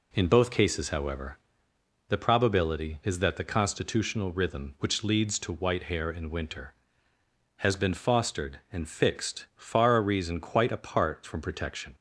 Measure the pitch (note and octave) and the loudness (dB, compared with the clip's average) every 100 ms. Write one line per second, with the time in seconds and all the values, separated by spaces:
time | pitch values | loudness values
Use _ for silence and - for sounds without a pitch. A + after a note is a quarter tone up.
0 | _ - F2 A#2+ A#2+ - G2+ - D2+ D#2 | _ 0 6 6 6 4 2 2 -4 -4
1 | C#2+ C2+ C2+ - _ _ _ _ _ _ | -4 -6 -10 -12 _ _ _ _ _ _
2 | _ G2+ - A#2 A#2+ G2 D#2+ D#2+ D#2+ D2+ | _ -2 2 4 4 4 2 -2 -4 -4
3 | G#2+ F2 F#2 E2 F#2 A2 G2+ - F#2 A2+ | -4 2 0 0 -2 0 0 -2 -2 -2
4 | G#2 A2+ F#2+ F2+ F2 C#2 C#2+ - - - | -2 -4 -4 0 -2 -2 -10 -6 -4 -2
5 | G#2 G#2+ G#2+ - - E2 F2+ F2+ - E2+ | 0 0 0 -2 -6 -4 -2 -2 -4 -4
6 | D#2+ E2+ D#2+ E2 D#2 - - _ _ _ | -4 -6 -6 -6 -6 -10 -14 _ _ _
7 | _ _ _ _ _ _ G2+ G2 G2 F2+ | _ _ _ _ _ _ 0 2 0 0
8 | - A#2+ G#2+ - C#2+ C#2 _ F#2 D#2 - | 2 2 2 -4 -8 -10 _ -8 -8 0
9 | A2+ - - - - _ - A2+ A#2 A#2 | 0 0 -8 -8 -16 _ -2 4 6 6
10 | G2+ G2+ E2+ E2+ - A2+ A#2 A2 - A2+ | 4 0 0 -4 0 2 2 -2 -2 0
11 | D#2+ D2 - D#2+ E2 - C#2+ - - - | 0 -2 -8 -6 -6 -4 -6 -6 -14 -16